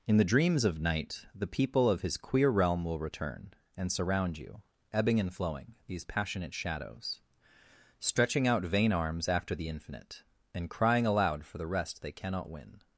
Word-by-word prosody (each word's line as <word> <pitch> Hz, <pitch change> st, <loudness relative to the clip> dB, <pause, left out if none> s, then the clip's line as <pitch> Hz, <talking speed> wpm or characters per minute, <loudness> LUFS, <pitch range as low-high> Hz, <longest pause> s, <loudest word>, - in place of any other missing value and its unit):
In 110 Hz, -1 st, +6 dB
the 110 Hz, -, +7 dB
dreams 150 Hz, +3 st, +4 dB
of 80 Hz, -7 st, +1 dB
night 80 Hz, -2 st, -2 dB
the -, -, -5 dB
people 130 Hz, -2 st, +3 dB
of 95 Hz, -, +1 dB
his 90 Hz, -1 st, -2 dB
queer 135 Hz, +6 st, +3 dB
realm 90 Hz, -7 st, +3 dB
will 80 Hz, -1 st, -3 dB
return 80 Hz, 0 st, -7 dB, 0.2 s
and 90 Hz, -1 st, -2 dB
surround 95 Hz, -2 st, 0 dB
you, 75 Hz, -, -14 dB, 0.3 s
ebbing 110 Hz, +1 st, +3 dB
and 90 Hz, -3 st, -2 dB
flowing, 80 Hz, -8 st, -6 dB
these 90 Hz, -2 st, -8 dB
passionate 95 Hz, -4 st, -4 dB
shadows, -, -, -5 dB, 0.8 s
stretching 125 Hz, +2 st, +3 dB
out 120 Hz, -6 st, +3 dB
vain 100 Hz, +5 st, +3 dB
arms 80 Hz, -1 st, -1 dB
after 90 Hz, -1 st, 0 dB
the 80 Hz, -2 st, -6 dB
infinite 80 Hz, -2 st, -12 dB, 0.3 s
and 85 Hz, -2 st, -6 dB
crying 115 Hz, +1 st, +4 dB
aloud 100 Hz, -8 st, +2 dB
for -, -, -14 dB
the 80 Hz, -, -6 dB
rest 90 Hz, -1 st, -3 dB
they -, -, -8 dB
cannot 95 Hz, -3 st, -6 dB
win. 75 Hz, -4 st, -15 dB
95 Hz, 175 wpm, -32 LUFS, 85-110 Hz, 0.8 s, the